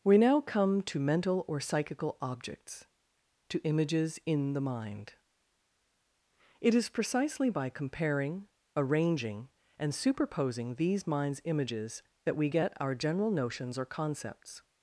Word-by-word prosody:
We 200 0 +10
now 255 +7 +8
come 195 -7 +3
to 165 - -3
mental 175 +6 +2
or 150 -2 -2
psychical 150 +1 -2
objects: 125 -3 -8 0.6
to - - -2
images 160 +1 +1
in 145 -3 +1
the 140 - -1
mind. 110 -6 -6 1.5
It 235 - +5
is 235 -2 +4
precisely 255 +4 +1
by 135 - -2
comparing, 150 +6 -2 0.3
arranging 145 -6 +1 0.3
and 150 -1 -2
superposing 140 - 0
these 190 +7 +1
minds 145 -3 -1
images 120 -9 -3 0.2
that - - +1
we 150 -1 +2
get 160 0 0
our 135 -1 0
general 165 - +1
notions 125 - -2
or 130 - -2
concepts. 150 +2 -7
150 Hz, 130 wpm, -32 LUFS, 135-185 Hz, 1.5 s, We